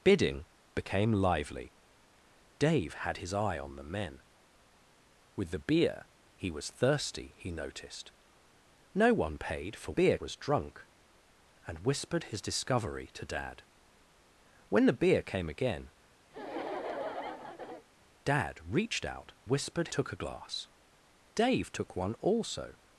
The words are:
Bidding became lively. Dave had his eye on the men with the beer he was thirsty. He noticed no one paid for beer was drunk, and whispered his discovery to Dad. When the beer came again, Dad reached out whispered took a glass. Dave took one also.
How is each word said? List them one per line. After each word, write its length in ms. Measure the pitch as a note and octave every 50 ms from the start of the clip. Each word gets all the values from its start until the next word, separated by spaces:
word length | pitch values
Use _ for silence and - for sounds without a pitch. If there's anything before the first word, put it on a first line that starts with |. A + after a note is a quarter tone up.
| _
Bidding 420 | F#3 G3+ D#3 G#2 D2 C#2 C2+ - - - _ _ _ _
became 380 | - - - - F#2+ G#2+ A#2 A2
lively. 600 | G2 F#2+ F#2 E2+ D2+ D2 - C2+ B1+ A#1+ - _ - - _ _ _ - _ _ - _ - - - - - _
Dave 380 | _ C#3 D#3 E3+ C3 E2 C#2+ - - -
had 120 | F2 E2
his 180 | - - F2 G2
eye 240 | G2+ A2 G2+ F2 D2
on 160 | C#2 C#2 C2+
the 80 | C#2 C#2+
men 360 | D2 F2 G#2 G2+ D#2+ C#2 - - - - _ - _ _ - - _ _ _ _ _ _ _ _ _ _ _ _ _ _
with 160 | - G2 D#2+
the 80 | F2+ D#2+
beer 460 | - - D3+ E3+ C#3+ E2+ G1+ - - - _ _ - - _
he 160 | - - F2+
was 200 | D#2 D2 - -
thirsty. 640 | - - B2 B2+ D3+ C#3+ - - - - B1+ C2 -
He 140 | - - F2+
noticed 600 | E2+ D#2+ C#2+ C2+ - - - - - - - - _ _ _ _ _ _ _ _ _ - _ - - _ - _ -
no 180 | - A3 A#3+ A#3
one 240 | D3 E2 D#2+ D2+
paid 380 | C#2+ - - E2+ C#2+ D2+ G2 -
for 180 | - - -
beer 260 | D#2+ - F3+ E3+ G2 D#2
was 160 | D#2+ D#2+ -
drunk, 460 | - - - D3 B2 D#2 C#2+ - - - - _ _ _ _ _ - _ _ _ _ _ _ _ - -
and 180 | - F2 D#2+ F2+
whispered 400 | C3 C#3+ - - - - E3+ -
his 160 | - - G2
discovery 720 | - G2+ - - - - B2+ B2 G#2 D#2+ C#2 C2+ C2 -
to 140 | - - -
Dad. 360 | - D#2+ D2 C#2 C2 C2 - - _ _ _ _ _ _ _ - _ _ _ _ _ _ _ _ - - - - -
When 160 | - A3 C4
the 80 | B3 C3+
beer 260 | - - - C#3+ F#2
came 280 | - - - F#2+ F2 D#2
again, 420 | D2+ - B2+ B2 F#2+ C#2+ C2+ - - - - _ - _ _ _ - G#4+ G#4 - - - - - - - - - - - - - - - - - - - - - - - - - - - - _ _ _ - - - _ _
Dad 360 | C3+ C#3 D3 G2 C#2+ C2+ - D#2
reached 400 | E2 G2+ E3 A3 A3+ - - -
out 280 | C#2+ B1+ C2 - - - _ _ G2+
whispered 400 | C3 C#3+ - - - E3+ D#3+ -
took 200 | - - C3 -
a 40 | -
glass. 520 | - E2 C#2 B1 - - - - - - - - _ _ _ _ _ _ _ _ _ _ _ _
Dave 360 | - A3+ B3+ B3 C#3 F2 -
took 240 | - - G2 - -
one 200 | F2+ F2+ G2 A#2 -
also. 580 | - E3+ G#3+ A#3 F#3+ - - - C2 B1 - - _ - _